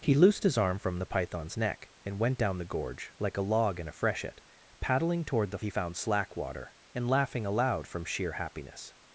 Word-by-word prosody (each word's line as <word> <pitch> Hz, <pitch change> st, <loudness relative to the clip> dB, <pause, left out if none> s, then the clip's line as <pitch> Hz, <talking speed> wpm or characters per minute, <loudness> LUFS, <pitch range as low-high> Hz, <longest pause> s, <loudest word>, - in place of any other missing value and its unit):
He 140 Hz, -4 st, +5 dB
loosed 190 Hz, +7 st, +8 dB
his 190 Hz, -, +4 dB
arm 95 Hz, -3 st, +3 dB
from 95 Hz, -3 st, -2 dB
the 95 Hz, -, -2 dB
python's 90 Hz, -4 st, -2 dB
neck -, -, -2 dB
and 100 Hz, 0 st, -6 dB
went 125 Hz, +3 st, +2 dB
down 95 Hz, -2 st, +2 dB
the 90 Hz, -, -5 dB
gorge -, -, -6 dB
like -, -, -2 dB
a 100 Hz, -, +1 dB
log 105 Hz, -2 st, +2 dB
in 85 Hz, -, -6 dB
a -, -, -7 dB
freshet, -, -, -2 dB, 0.4 s
paddling 165 Hz, +6 st, +2 dB
toward 110 Hz, -10 st, 0 dB
the 100 Hz, -, -6 dB
he 105 Hz, -, -3 dB
found 90 Hz, -5 st, -2 dB
slack 100 Hz, +2 st, 0 dB
water, -, -, -7 dB, 0.2 s
and 120 Hz, 0 st, -2 dB
laughing 130 Hz, -5 st, +2 dB
aloud 120 Hz, +5 st, +1 dB
from 85 Hz, -1 st, -6 dB
sheer -, -, -2 dB
happiness. -, -, -8 dB
105 Hz, 210 wpm, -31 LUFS, 95-130 Hz, 0.4 s, loosed